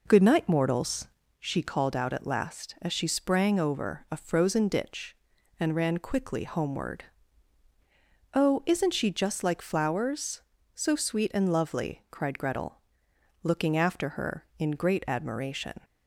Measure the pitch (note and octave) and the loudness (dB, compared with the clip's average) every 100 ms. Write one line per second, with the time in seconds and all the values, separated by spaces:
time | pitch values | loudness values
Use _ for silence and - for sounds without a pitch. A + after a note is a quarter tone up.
0 | - G#3 F#3+ D#4 - D#3 C3 B2 - - | 8 8 8 6 4 2 4 0 -2 -8
1 | - _ _ _ - F3+ E3 - C3+ C3 | -10 _ _ _ -4 -4 -2 -2 0 0
2 | B2+ C3+ - B2 B2+ - - - F3 - | -2 -4 -4 -4 -4 -10 -18 -10 -6 -4
3 | D#3+ - - F#3 G3 G3+ D3+ C#3+ G2+ - | -4 -4 0 2 4 2 0 -2 -6 -8
4 | - D#3 - E3 F#3 A3 G#3 D#3 - - | -10 -12 0 2 4 4 2 0 -2 -12
5 | - _ _ _ _ _ D#3+ D#3+ E3 E3+ | -14 _ _ _ _ _ 0 0 0 -2
6 | - C4 E3 B2 - E3+ D3 C3+ - - | -2 -4 -4 -8 -4 -4 -4 -4 -6 -10
7 | - _ _ _ _ _ _ _ _ _ | -16 _ _ _ _ _ _ _ _ _
8 | _ _ _ C4+ C#4 C#4 - E4+ F#4+ - | _ _ _ 2 4 4 2 2 2 2
9 | G#3+ - G3 - F3+ E3+ - D#3+ D#3 F3 | 0 0 -2 0 -2 -2 -2 0 0 0
10 | B3 D4+ - - _ _ _ - - D4+ | -2 -4 -8 -10 _ _ _ -4 0 0
11 | - G#3+ G#3+ G3+ F#3+ E3 D#3+ B2+ - - | 0 -2 0 2 2 2 0 -2 -4 -8
12 | _ - C#3+ - C3+ B2 D#2 _ _ _ | _ -6 -6 -2 -4 -4 -6 _ _ _
13 | _ _ _ _ D#3+ E3+ D#3+ D#3 F3 - | _ _ _ _ -2 0 0 2 0 0
14 | C#3+ - - D#3 _ - D3+ D3 F3 F#3+ | -8 -4 -6 -6 _ -4 -4 0 0 0
15 | - B2 D3 A2+ C3+ C#3+ - - _ _ | -2 -4 -4 -6 -6 -8 -10 -12 _ _